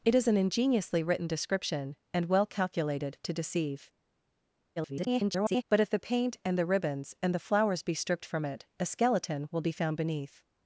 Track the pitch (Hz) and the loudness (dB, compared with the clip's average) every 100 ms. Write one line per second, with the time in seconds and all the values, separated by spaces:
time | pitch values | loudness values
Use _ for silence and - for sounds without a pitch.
0 | - 254 233 208 190 226 269 233 - 170 | 4 4 4 4 4 2 2 2 2 -2
1 | 160 175 165 160 - 190 - 147 139 143 | 2 0 0 -4 -2 -2 -2 -4 -4 -10
2 | _ 180 170 190 208 - 185 - 151 143 | _ -4 2 2 2 -2 -2 0 0 -2
3 | 143 139 - 165 156 175 151 139 - _ | -4 -6 -6 -4 -2 -2 -2 -4 -12 _
4 | _ _ _ _ _ _ _ 170 156 139 | _ _ _ _ _ _ _ -8 -6 -4
5 | 208 247 202 180 214 247 - 208 208 208 | -2 0 0 0 0 0 2 2 2 0
6 | - 240 247 - 185 180 170 196 160 139 | -2 -2 -2 -4 -2 0 2 0 0 -4
7 | 139 - 180 180 - 208 214 180 - 165 | -8 -4 -2 -2 0 2 2 0 -2 -4
8 | - 175 - 160 147 135 - _ 175 - | -2 -4 -2 -4 -4 -6 -14 _ -6 0
9 | 240 208 - 143 147 165 160 - 160 156 | 2 2 0 -6 -4 -2 -2 -2 -2 0
10 | 160 156 139 - _ _ | -2 -2 -6 -16 _ _